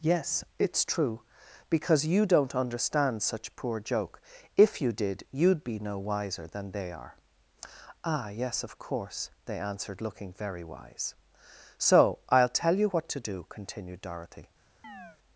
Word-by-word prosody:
"Yes; 165 Hz, -1 st, +2 dB
it's -, -, +3 dB
true 115 Hz, 0 st, 0 dB, 0.5 s
because 155 Hz, -1 st, +3 dB
you 200 Hz, +6 st, +4 dB
don't 145 Hz, -9 st, +4 dB
understand 125 Hz, 0 st, +1 dB
such 110 Hz, +1 st, -2 dB
poor 115 Hz, -3 st, -4 dB
joke; 110 Hz, -3 st, -3 dB, 0.4 s
if 210 Hz, -3 st, +7 dB
you 125 Hz, -4 st, +2 dB
did, 100 Hz, -3 st, -4 dB
you'd 165 Hz, +3 st, +4 dB
be 115 Hz, -3 st, -4 dB
no 105 Hz, -1 st, -6 dB
wiser 100 Hz, -4 st, -4 dB
than 100 Hz, +3 st, -8 dB
they 95 Hz, -3 st, -5 dB
are." -, -, -13 dB, 0.9 s
"Ah, 150 Hz, -10 st, -2 dB
yes; 120 Hz, +4 st, -2 dB
of -, -, -12 dB
course," -, -, -5 dB, 0.2 s
they -, -, -5 dB
answered, 100 Hz, 0 st, -6 dB
looking 100 Hz, -4 st, -7 dB
very 95 Hz, -3 st, -7 dB
wise. 70 Hz, -7 st, -7 dB, 0.6 s
"So -, -, +7 dB
I'll 125 Hz, -1 st, +7 dB
tell 165 Hz, +7 st, +3 dB
you 210 Hz, 0 st, +4 dB
what 170 Hz, -5 st, -2 dB
to 140 Hz, -, -3 dB
do," 100 Hz, -7 st, -7 dB
continued 95 Hz, -3 st, -11 dB
Dorothy. 85 Hz, -3 st, -11 dB
110 Hz, 150 wpm, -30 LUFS, 100-140 Hz, 0.9 s, if